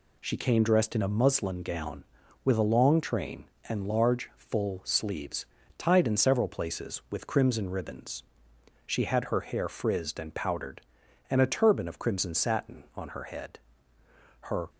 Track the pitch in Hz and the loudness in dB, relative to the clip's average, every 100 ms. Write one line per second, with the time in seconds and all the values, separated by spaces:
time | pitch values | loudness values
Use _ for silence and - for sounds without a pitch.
0 | _ _ - 110 - 117 113 110 107 110 | _ _ -6 -2 2 4 6 4 4 0
1 | 98 104 131 - 98 90 87 85 76 71 | 0 4 4 2 -2 -4 -6 -6 -6 -10
2 | - _ _ _ 139 110 107 113 135 160 | -16 _ _ _ 2 4 4 6 6 4
3 | - 107 73 - - _ - 107 98 110 | 2 -4 -4 -8 -16 _ -6 -4 -2 2
4 | 120 123 - _ - 113 101 92 - - | 2 2 -4 _ -4 -2 -2 -6 -4 -4
5 | 104 85 71 - - _ _ - - 185 | -2 -6 -6 -10 -12 _ _ -4 2 4
6 | 127 104 131 127 98 - 82 - 67 - | 4 2 2 2 0 -2 -6 -6 -8 -10
7 | _ 98 - 143 131 110 95 92 87 64 | _ -8 0 2 4 2 -2 -4 -6 -12
8 | - - _ _ _ - - _ - - | -12 -14 _ _ _ -20 -20 _ -6 -2
9 | 110 127 - 101 - 110 90 - 117 95 | 0 0 0 -4 -2 -4 -4 -2 0 0
10 | 78 - 80 - 95 85 69 67 _ _ | -2 -8 -8 -4 -4 -2 -6 -12 _ _
11 | _ _ _ 131 131 - 220 139 85 - | _ _ _ 2 2 4 4 4 -2 -4
12 | 120 98 90 82 120 110 - - - - | -2 -2 -2 -2 0 -2 -4 -18 -14 -12
13 | 82 - - 80 - - _ _ _ _ | -10 -10 -10 -10 -12 -16 _ _ _ _
14 | _ - - _ - 95 82 | _ -20 -20 _ -6 -4 -4